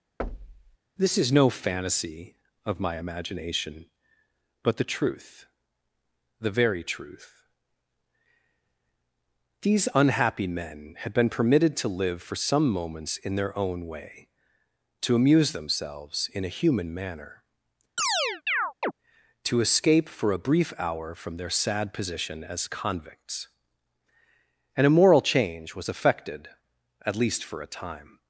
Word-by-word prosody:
This 190 -1 +3
is 130 - +2
no 135 -4 +7
fantasy 90 -4 -3 0.3
of - - -4
my 85 -3 -3
imagination, 85 -2 -6 0.8
but - - +1
the - - -2
truth, - - -4 1.0
the 110 - -1
very 105 -5 +2
truth. - - -10 2.2
These 205 -1 +3
unhappy 130 -7 +3
men 80 -2 -9
had - - -8
been 120 -1 +4
permitted 145 +7 +4
to 95 -3 -2
live 90 -2 -2
for - - -9
some 145 +1 +2
moments 80 - -3
in 100 0 -6
their 100 0 -3
own 90 -3 -3
way, 80 -2 -14 0.7
to 120 - +2
amuse 145 +4 +6
themselves 75 - -4
in 100 - -5
a 90 0 -6
human 110 - +1
manner, 85 -5 -10 2.0
to 120 - +2
escape 155 +8 +5
for 105 -8 -1
a 90 -2 -5
brief 160 +4 +2
hour 80 0 -5
from 85 0 -11
their 90 -1 -8
sad 105 +2 0
position 85 -5 -5
as 85 +1 -4
convicts; 90 -6 -7 1.3
and 135 - +6
a 145 - +7
moral 180 +3 +9
change 85 - 0
was - - -7
effected, - - -1 0.5
at 105 -1 -2
least 115 -1 0
for - - -9
a - - -13
time. - - -12
95 Hz, 125 wpm, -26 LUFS, 85-125 Hz, 2.2 s, moral